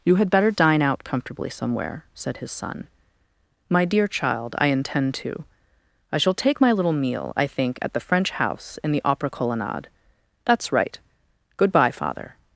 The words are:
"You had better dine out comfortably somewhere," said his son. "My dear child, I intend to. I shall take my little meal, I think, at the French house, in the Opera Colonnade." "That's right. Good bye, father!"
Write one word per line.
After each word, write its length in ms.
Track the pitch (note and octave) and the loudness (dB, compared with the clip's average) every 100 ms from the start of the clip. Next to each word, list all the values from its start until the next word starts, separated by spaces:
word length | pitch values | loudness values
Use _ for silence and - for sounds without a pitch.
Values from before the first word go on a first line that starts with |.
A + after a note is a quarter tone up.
"You 120 | - | 4
had 140 | F3+ G3 | 4 4
better 220 | G3 G#3+ | 4 2
dine 300 | G#3 D#3+ D#3 | 4 4 4
out 220 | C#3+ C3 | 2 0
comfortably 460 | - B2+ - - - | -4 -6 -4 -8 -8
somewhere," 560 | - A#2+ A2+ D#2+ D#3+ _ | -4 -4 -2 -4 -10 _
said 240 | - - B2 | -10 -8 -8
his 140 | - | -8
son. 360 | - - - - _ _ _ _ _ _ _ _ | -8 -8 -10 -14 _ _ _ _ _ _ _ _
"My 160 | F3 | 0
dear 220 | F3+ G#3 G#3 | 2 2 0
child, 480 | - C3+ A#2 A#2 - | -2 -2 -2 -6 0
I 100 | C#3+ | 2
intend 460 | C3+ C3+ C#3+ C3+ | 2 0 -2 -2
to. 300 | - C3+ - - _ _ _ _ _ _ | -4 -8 -10 -14 _ _ _ _ _ _
I 60 | D3 | 0
shall 160 | F#3 | 0
take 260 | F#3 C4+ D4 | 2 0 4
my 120 | B3+ | 2
little 220 | G#3+ F3 | 4 2
meal, 400 | D3+ C3 A#2 C2 - | 0 -2 -4 -4 -2
I 100 | C#3 | -2
think, 300 | - B2+ B2+ | 0 -2 -2
at 120 | A#2+ | -4
the 60 | A#2+ | -6
French 320 | - F3+ F#3+ | 0 0 0
house, 480 | - A2+ - - - | -2 -2 -4 -10 -6
in 80 | D3+ | -2
the 100 | D3 | 0
Opera 240 | - C#3 C#3 | 0 0 -2
Colonnade." 600 | - A#2+ A#2 G2+ - - _ _ _ _ _ | -2 -2 -2 -4 -6 -10 _ _ _ _ _
"That's 260 | - A#3 - | 0 0 2
right. 280 | B2 F#2+ - _ _ _ _ _ - | 2 0 -6 _ _ _ _ _ 0
Good 140 | G3 | 4
bye, 200 | F3 C#3 | 4 4
father!" 440 | - D2 - - - _ | 0 -6 -6 -12 -20 _